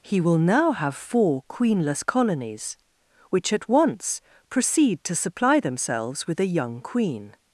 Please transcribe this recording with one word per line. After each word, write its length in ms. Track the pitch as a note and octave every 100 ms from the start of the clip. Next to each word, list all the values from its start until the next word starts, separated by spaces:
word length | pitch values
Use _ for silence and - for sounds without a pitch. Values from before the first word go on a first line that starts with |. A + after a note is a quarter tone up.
He 180 | - G3
will 180 | E3+ E3
now 340 | E3+ B3 E4
have 240 | A3+ D3
four 480 | - - A#3+ G3 C3+ _
queenless 560 | - A#3+ G#3 D3 C#3+
colonies, 720 | - B3+ A#3 D#3 A2+ G#2+ - - _ _ _ _ _
which 240 | F#3+ -
at 140 | G#3+ -
once, 540 | C4 D#4 B2 - - _ _ _
proceed 540 | C4 - - C#4+ F3+
to 120 | - E3+
supply 440 | F#3 - B3 D4
themselves 680 | C#3+ B2+ - A#2 A2+ C#3+ -
with 140 | D#3+
a 60 | F#3+
young 360 | F3 A#2+ A#2+
queen. 540 | - A#3+ G#3 A2+ G#2 - _